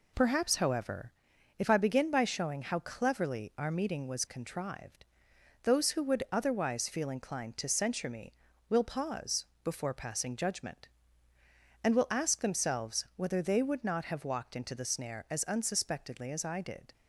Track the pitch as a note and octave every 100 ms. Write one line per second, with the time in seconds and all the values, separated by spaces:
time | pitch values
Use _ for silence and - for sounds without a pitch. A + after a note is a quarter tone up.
0 | _ - B3 C#4+ F4 - D#3 A#2+ G#2+ G2
1 | A2+ _ _ _ _ - - G#3+ G3+ B3
2 | D#4+ C#4+ A#3+ - E3 C#3+ B2+ F3 - -
3 | B3 B3+ D#3+ A#2+ G#2+ - D3+ E3 G3+ D#3
4 | C3 B2+ - B2+ A#2+ F3 F#3+ D3 - _
5 | - _ _ _ - _ - C#4 D4 -
6 | C#4 C4 - G#3 C#4 A#3 D3 A#2+ - E3
7 | D3 C3 - C3+ A2+ - C3+ - G#3+ A#3+
8 | C3+ A2+ - _ _ _ _ A3+ A#3 B3+
9 | D#4 B3+ - - - _ - - C#3+ B2+
10 | B2 G#2+ B2+ B2 F3+ F#3 G#2 - - _
11 | _ _ _ _ _ _ - - A3+ A#3
12 | - A#3 C#4+ - G#3+ F3+ D#3+ B2 A2+ -
13 | - - F3+ F#3 F3 G#3 C4+ C#4+ G#3 E3+
14 | - D#3 C#3+ B2+ - B2 B2 B2 B2+ -
15 | A#2+ A2 - D#3 - G#3+ A3 G3+ - D3+
16 | - B2 B2 D#3 E3 F3 F3 F#2 - _